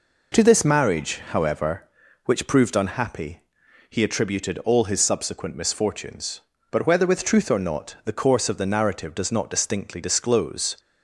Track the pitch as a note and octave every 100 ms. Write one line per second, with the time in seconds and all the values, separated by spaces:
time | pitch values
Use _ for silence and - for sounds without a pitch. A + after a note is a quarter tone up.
0 | _ _ _ - A3+ A3+ D3 D3 B2 E2
1 | C#2+ - - G2 D2+ D2+ D#2 E2 _ _
2 | _ _ - A#2+ - C#3 A#2+ G#2 G2 -
3 | A2+ - D2+ E2+ _ _ _ _ _ -
4 | G#2+ - G#2 G2 F#2+ E2+ A2+ A#2+ G#2 G2
5 | - G2 - F2 F2 D2 E2+ - G#2+ -
6 | - - - - _ _ _ A2 G#2+ F3+
7 | F3+ F3+ - A3 - A2 F2+ D2+ - -
8 | - - C3+ B2 - F#2+ G2 G#2+ G#2+ F#2
9 | E2 E2 F#2 A2+ - F2 - G#2 - F2+
10 | F2+ - A#2+ A2+ D#2+ - - - _ _